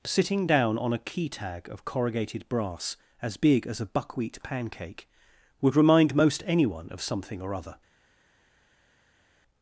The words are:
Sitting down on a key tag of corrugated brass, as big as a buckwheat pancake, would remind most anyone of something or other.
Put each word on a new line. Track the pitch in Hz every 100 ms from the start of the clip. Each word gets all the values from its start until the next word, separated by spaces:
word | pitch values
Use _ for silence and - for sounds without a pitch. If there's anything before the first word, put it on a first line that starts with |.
Sitting | - - 180 196 175
down | 147 117 113
on | 120
a | 117
key | - - 160
tag | - 98 87 -
of | -
corrugated | - 135 120 113 104 104 -
brass, | 120 101 85 - - _ _
as | 117 98
big | 156 131 -
as | 110
a |
buckwheat | 110 143 - - 113 -
pancake, | - 131 113 - 87 - _ _ _ _ _ _
would | 135
remind | 139 156 160 156
most | 135 156 - -
anyone | 170 127 82 82
of | 90
something | - 104 92 98
or | 95
other. | 98 82 - _ _ _ _ _ _ _ _ _ _ _ _ _ _ _ _ _ _